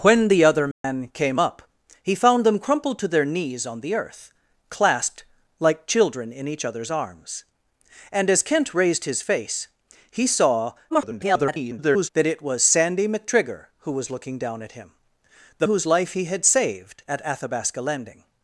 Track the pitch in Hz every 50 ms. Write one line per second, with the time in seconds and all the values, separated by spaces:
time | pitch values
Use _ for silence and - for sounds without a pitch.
0 | - 196 233 233 220 208 196 175 156 156 151 156 147 143 - _ - 135 131 131
1 | 127 117 _ - 151 135 131 127 175 131 - - - _ _ _ _ _ - _
2 | _ 185 196 - - 247 247 240 220 220 214 196 - - 294 302 - 285 247 -
3 | 208 175 165 156 143 143 156 185 170 135 123 120 - 127 117 117 117 156 208 220
4 | - - - - - - _ _ _ _ _ _ _ _ - - 208 185 139 120
5 | - - _ - - _ _ _ _ _ _ _ 160 160 156 156 _ - - 226
6 | 208 156 - 131 117 113 120 135 135 147 151 147 - 120 107 117 113 110 160 156
7 | 131 92 87 80 78 - - - _ _ _ _ _ _ _ _ _ _ - -
8 | - - - 202 190 185 190 175 - - 294 320 277 - - 175 185 175 165 -
9 | - 151 127 - - - 202 135 107 - - - - _ _ _ _ _ - _
10 | _ _ - - 254 254 - - 180 139 120 113 120 120 - _ _ _ 311 311
11 | - 208 226 214 - 196 185 156 143 139 - 165 131 117 117 110 - 151 139 202
12 | 170 - _ 160 151 156 160 - 147 139 131 117 - - - 170 160 175 180 185
13 | 202 214 214 208 214 - - 233 156 120 101 78 - _ _ _ _ 156 139 135
14 | 120 - 127 123 - 131 131 123 131 117 113 113 110 107 - 120 101 90 _ _
15 | _ _ _ _ _ _ _ _ - _ _ _ 165 196 214 190 - 160 160 180
16 | 185 175 - 185 185 165 185 190 - - - 262 240 135 98 92 92 98 - -
17 | _ - 143 139 - 156 139 - - 123 123 117 107 - - 127 123 143 151 135
18 | 113 104 - _ _ _ _ _